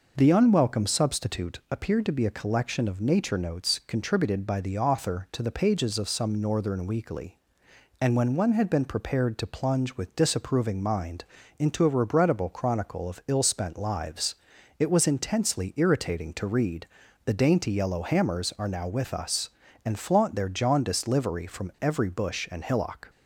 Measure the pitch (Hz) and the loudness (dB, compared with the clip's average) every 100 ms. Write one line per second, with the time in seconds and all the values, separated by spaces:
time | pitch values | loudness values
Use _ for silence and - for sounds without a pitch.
0 | _ - 139 185 240 190 123 113 101 - | _ 4 6 8 8 6 4 2 0 2
1 | 147 - - - 85 - _ - - 214 | 2 0 -4 -4 -6 -8 _ -6 0 0
2 | 214 135 110 - 104 113 127 - 110 92 | 0 0 0 0 0 0 0 -2 -2 0
3 | 113 190 - 95 85 85 - - - 113 | 2 2 2 -2 -2 -4 -2 -4 -2 -4
4 | - 202 127 98 98 98 98 98 131 135 | 0 0 2 0 -2 -2 -2 0 0 0
5 | - 90 92 - 117 - 202 208 120 110 | -2 -4 -6 -6 -6 0 0 2 0 -2
6 | 101 - 113 107 107 107 101 95 90 113 | -4 -2 -2 0 0 0 0 -4 -4 -6
7 | - 78 82 _ _ _ _ - _ _ | -6 -10 -10 _ _ _ _ -20 _ _
8 | 131 120 120 139 226 220 202 151 131 110 | 2 2 2 2 2 2 2 0 0 -4
9 | - 135 123 113 - - 131 131 127 - | -2 0 0 -2 -8 -4 -2 0 -2 -6
10 | 90 - 160 - - 131 113 95 101 104 | -8 0 0 0 0 0 0 -2 -2 -2
11 | 85 85 - - - _ 151 - 160 135 | -4 -12 -16 -20 -20 _ -2 2 2 4
12 | 113 156 175 113 90 - 123 113 98 87 | 2 4 4 2 -2 -2 -2 0 -4 -6
13 | 90 90 - 135 131 - 92 - 104 95 | -8 -8 -2 0 0 0 -6 -4 -4 -4
14 | 80 78 - - _ - - _ 151 175 | -6 -6 -6 -8 _ -20 -20 _ 2 4
15 | 160 139 - 220 - - 95 - 180 151 | 2 0 -2 -2 -2 -2 -4 0 2 2
16 | - 85 80 - 101 120 107 82 - - | 0 -4 -6 -6 -2 0 0 -4 -12 -20
17 | - _ - 98 139 180 - 101 95 87 | -20 _ -4 2 4 4 2 -2 -2 -2
18 | 87 170 156 87 90 - 104 92 90 117 | 0 0 2 -2 -6 -4 -6 -4 -4 -4
19 | - 82 82 - - _ - - 117 107 | -4 -6 -4 -6 -6 _ -20 -8 -4 -4
20 | - 185 220 104 95 92 120 143 107 - | 2 4 4 0 -2 0 2 2 2 -2
21 | 110 135 117 85 87 - 95 _ 143 156 | 0 0 0 -4 -6 -8 -10 _ -4 0
22 | 101 90 95 - - 87 - 123 - - | -2 0 -4 -4 -8 -10 -2 -2 -2 -8
23 | - _ | -20 _